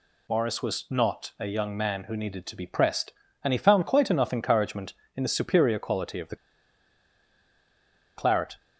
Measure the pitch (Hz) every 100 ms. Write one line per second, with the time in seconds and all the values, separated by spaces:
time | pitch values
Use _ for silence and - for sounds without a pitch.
0 | _ _ _ 135 117 - 120 - - 127
1 | 113 - - _ 104 107 104 104 107 98
2 | 95 110 107 95 - - 92 - 120 -
3 | - _ _ _ 139 127 - 202 180 277
4 | 269 160 123 120 - 113 104 104 95 -
5 | _ - 131 - - 180 131 107 - 98
6 | 90 95 82 - _ _ _ _ _ _
7 | _ _ _ _ _ _ _ _ _ _
8 | _ - 127 101 85 - _